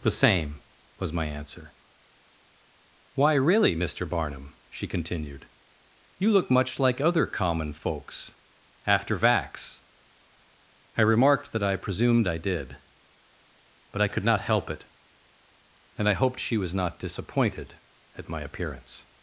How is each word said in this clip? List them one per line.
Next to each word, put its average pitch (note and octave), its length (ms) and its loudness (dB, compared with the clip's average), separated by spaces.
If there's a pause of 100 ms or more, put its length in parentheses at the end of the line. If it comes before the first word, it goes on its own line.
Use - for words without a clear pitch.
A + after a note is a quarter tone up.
"The A2+ 100 2
same," E2 520 2 (340)
was E2 160 -4
my D#2+ 140 -2
answer. D2+ 480 -10 (1400)
"Why, D3 180 4
really, D3 400 4
Mister E2+ 320 -2
Barnum," D2+ 500 -4 (140)
she - 160 -8
continued, D#2+ 640 -6 (680)
"you G#3 140 2
look G3 180 2
much B2+ 300 2
like B2+ 220 2
other D#3+ 260 2
common E2 460 0
folks, - 640 -6 (500)
after G2+ 320 2
vax." G2+ 640 0 (1120)
I A#2 60 2
remarked B2 500 4
that G2+ 120 -2
I G2 120 0
presumed A2 520 2
I E2 100 -2
did; D#2 380 -4 (1120)
but G2+ 100 -6
I G#2+ 60 4
could F#2+ 180 -4
not A2 160 4
help - 300 -2
it, D#2 140 -8 (1120)
and G#2 100 2
I G2+ 60 4
hoped B2+ 240 0
she - 200 -2
was F#2 140 -2
not F2+ 280 -2
disappointed F2+ 800 -4 (340)
at - 160 -14
my D#2+ 100 -4
appearance. D2 680 -8 (160)